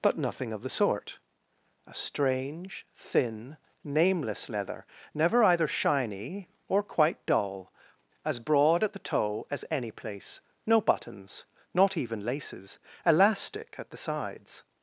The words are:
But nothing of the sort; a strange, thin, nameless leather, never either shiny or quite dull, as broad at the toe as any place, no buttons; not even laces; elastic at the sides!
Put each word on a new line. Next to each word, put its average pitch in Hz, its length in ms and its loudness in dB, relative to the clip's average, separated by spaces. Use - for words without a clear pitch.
But - 160 2
nothing 123 340 -2
of 107 120 -6
the 120 60 -4
sort; - 500 0
a - 80 -16
strange, 143 1000 -2
thin, 123 600 -2
nameless 151 680 0
leather, 101 360 -4
never 175 300 2
either 175 240 4
shiny 139 800 -2
or 196 140 2
quite 170 460 2
dull, 98 440 0
as 135 140 -2
broad 151 440 4
at 208 120 -4
the 185 60 -14
toe 110 520 -2
as - 180 -4
any 123 220 -2
place, - 480 -10
no 226 160 4
buttons; 107 640 -2
not 185 220 4
even 113 280 -2
laces; 113 540 -8
elastic 185 720 2
at - 140 -10
the - 60 -12
sides! 104 680 -8